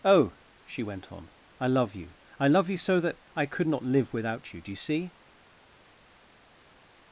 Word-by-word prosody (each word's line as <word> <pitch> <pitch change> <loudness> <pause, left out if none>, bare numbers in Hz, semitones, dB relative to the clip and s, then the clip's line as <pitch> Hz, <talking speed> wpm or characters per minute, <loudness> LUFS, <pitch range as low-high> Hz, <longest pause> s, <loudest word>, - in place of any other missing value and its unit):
"Oh," 195 - +7 0.3
she - - -7
went 100 -4 -8
on, - - -14 0.3
"I 125 - 0
love 125 -4 +3
you! 90 -3 -12 0.3
I 140 - +4
love 185 +6 +6
you 195 - -1
so 180 +1 +3
that 170 -1 -2 0.2
I 150 -3 +2
could 160 +4 -2
not 140 -6 0
live 130 -1 +2
without 115 -1 -4
you, 85 - -12
do 90 - -11
you - - -7
see? 160 - -3
130 Hz, 175 wpm, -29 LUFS, 110-170 Hz, 0.3 s, Oh